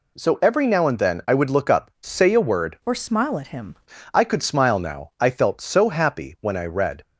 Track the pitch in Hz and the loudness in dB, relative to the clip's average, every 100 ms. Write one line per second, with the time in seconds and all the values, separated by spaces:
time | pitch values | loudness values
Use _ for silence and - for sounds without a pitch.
0 | _ - 165 151 196 269 269 190 160 117 | _ -4 -2 2 2 2 2 2 2 2
1 | 98 87 - 135 139 139 135 101 - _ | 0 0 0 0 2 0 2 0 0 _
2 | - - 185 233 147 92 82 - - 240 | -16 2 2 4 0 -2 -2 -6 -8 -6
3 | - 214 285 185 139 123 98 - _ - | -4 -4 -4 -6 -8 -12 -14 -18 _ -20
4 | - - 226 190 - 147 131 101 82 71 | -2 0 0 -2 -2 2 2 2 -2 -8
5 | 69 _ 127 - 113 - - 180 214 160 | -14 _ -2 2 -2 -2 0 2 2 2
6 | 156 - 71 - 107 95 85 87 90 73 | -2 -2 -14 -8 -6 -4 -4 -2 -4 -4
7 | _ | _